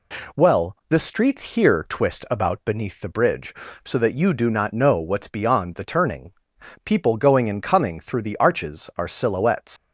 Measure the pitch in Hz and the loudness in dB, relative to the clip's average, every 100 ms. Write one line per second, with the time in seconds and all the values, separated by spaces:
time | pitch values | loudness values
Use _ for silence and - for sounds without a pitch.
0 | _ - - - 170 104 85 - _ 156 | _ -16 -12 4 4 4 0 -8 _ 0
1 | - - 254 269 - - 180 85 - - | 0 0 0 0 -6 4 4 4 -2 -2
2 | 95 - - 110 92 98 - 107 104 - | -2 -2 -6 -2 -2 -2 -4 -4 -6 -8
3 | 95 107 117 65 - - - - - 131 | -8 0 2 0 -10 -16 -18 -16 -4 0
4 | 113 131 190 123 117 110 104 113 139 92 | 0 2 0 2 0 0 -2 2 2 2
5 | 80 101 - 104 107 123 90 85 98 160 | 0 -4 -4 -4 0 0 -2 -10 -4 -2
6 | 165 73 76 _ _ _ - - - 214 | -2 -4 -14 _ _ _ -20 -18 -2 2
7 | 120 113 143 135 113 101 - 190 113 82 | 2 4 4 4 2 -4 0 2 2 -6
8 | - 123 107 104 156 - 78 78 - - | -6 -6 -4 2 2 2 -8 -10 -12 -8
9 | 87 - 120 95 113 101 - - _ | -6 -2 -2 0 0 0 -6 -16 _